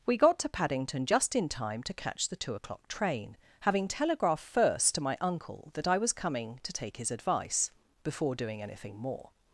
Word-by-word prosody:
We 240 0 +4
got 325 +7 +8
to 300 - 0
Paddington 135 - -1
just 260 - +4
in 240 -10 +2
time 115 -4 -5
to 195 - -5
catch - - -2
the - - -7
two - - -5
o'clock - - -11
train, - - -2 0.3
having 200 -2 +3
telegraphed 280 - +1
first 235 -5 +5
to 165 - 0
my 135 -1 -1
Uncle 170 -3 -4
that 155 +4 -2
I 185 - +6
was 235 +3 +3
coming 120 -8 -4
to - - -4
take 115 - -6
his 120 -2 -2
advice, - - +1 0.3
before 145 -2 -2
doing 110 -4 -5
anything 105 0 -11
more. 130 +2 -7
155 Hz, 195 wpm, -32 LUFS, 120-195 Hz, 0.3 s, got